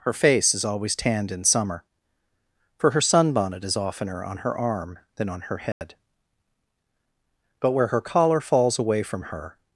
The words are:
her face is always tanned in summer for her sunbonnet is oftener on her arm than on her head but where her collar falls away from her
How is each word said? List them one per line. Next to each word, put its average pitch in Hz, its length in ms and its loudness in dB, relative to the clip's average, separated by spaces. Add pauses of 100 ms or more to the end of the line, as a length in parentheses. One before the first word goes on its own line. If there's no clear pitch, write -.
her 120 120 -2
face 135 420 4
is 101 100 -4
always 104 300 -2
tanned 104 360 -2
in 92 120 -8
summer 98 400 0 (960)
for 147 120 6
her 147 100 2
sunbonnet 113 640 2
is 98 140 -4
oftener 95 460 -6
on 95 140 -8
her - 200 -4
arm 95 400 -4 (200)
than 104 120 -4
on 92 120 -8
her 95 160 -8
head - 360 -8 (1700)
but 127 120 2
where 131 160 2
her 117 140 0
collar 160 400 2
falls 123 380 2
away 107 240 0
from 92 200 -8
her 80 360 -12 (160)